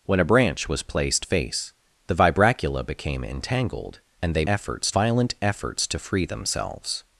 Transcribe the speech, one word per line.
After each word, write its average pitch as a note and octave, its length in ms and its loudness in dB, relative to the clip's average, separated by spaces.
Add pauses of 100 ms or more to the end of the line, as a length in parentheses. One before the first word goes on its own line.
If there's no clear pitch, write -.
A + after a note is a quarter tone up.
When F#2+ 140 4
a F2 60 4
branch G2+ 420 4
was C#2+ 160 -4
placed - 440 -2
face, - 540 -4 (320)
the F2+ 80 -2
vibracula F2 680 4
became C#2 400 -6
entangled, F2+ 800 -6 (220)
and E2+ 120 0
they D#2+ 120 2
efforts G2+ 440 -2
violent A#2 520 2
efforts - 460 -2
to - 120 -4
free F#2 260 0
themselves. - 800 -6 (140)